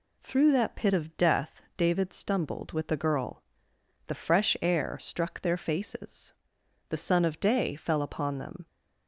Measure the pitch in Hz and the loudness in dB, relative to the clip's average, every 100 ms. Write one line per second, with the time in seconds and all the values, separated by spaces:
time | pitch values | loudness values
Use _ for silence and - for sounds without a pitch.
0 | _ _ - 262 302 262 226 - 202 190 | _ _ -2 4 6 6 2 2 2 2
1 | 156 - 170 107 147 - _ - 170 175 | -2 2 4 4 0 -14 _ 0 2 2
2 | 190 - - 196 156 - - 156 - 156 | -2 -4 -2 0 0 -4 -4 -6 -2 0
3 | 160 147 123 - _ _ _ _ _ _ | 2 0 -2 -8 _ _ _ _ _ _
4 | - 151 - 175 208 - 175 170 65 139 | -8 -8 2 2 2 0 0 0 0 -6
5 | - - 170 - 170 175 - 156 - - | -6 -4 -4 -2 -2 -2 -2 -4 -4 -10
6 | - - - _ _ _ _ _ _ 156 | -10 -12 -14 _ _ _ _ _ _ -6
7 | - 180 170 151 196 247 104 147 - 156 | 0 2 2 0 0 2 -2 -4 -2 -2
8 | 143 - 143 139 127 - 165 _ _ _ | -2 -4 -4 -4 -8 -12 -16 _ _ _